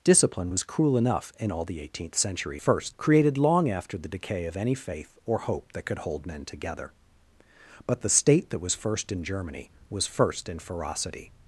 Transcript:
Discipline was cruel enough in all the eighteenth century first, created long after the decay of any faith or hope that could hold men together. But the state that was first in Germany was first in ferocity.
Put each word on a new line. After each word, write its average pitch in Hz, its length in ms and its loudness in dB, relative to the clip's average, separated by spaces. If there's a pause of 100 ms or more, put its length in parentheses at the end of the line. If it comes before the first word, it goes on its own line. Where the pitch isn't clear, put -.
Discipline 160 460 4
was 92 160 -2
cruel 147 320 2
enough 117 440 2
in 107 120 -2
all 82 140 -2
the 85 160 -8
eighteenth 80 340 -10
century 80 460 -4
first, - 420 2
created 151 400 6
long 156 320 4
after 92 280 -4
the 80 100 -8
decay 90 380 -4
of 82 100 -6
any 113 180 0
faith 78 520 -8
or 113 140 0
hope - 340 -4
that - 120 -8
could - 140 -4
hold 73 260 -6
men 76 200 -8
together. 73 480 -10 (920)
But 123 160 0
the 107 80 -2
state - 420 4
that - 100 -4
was 87 140 -4
first - 360 -4
in 92 100 -4
Germany 87 500 -8 (180)
was 98 180 -4
first - 400 2
in 85 120 -8
ferocity. - 760 -8 (140)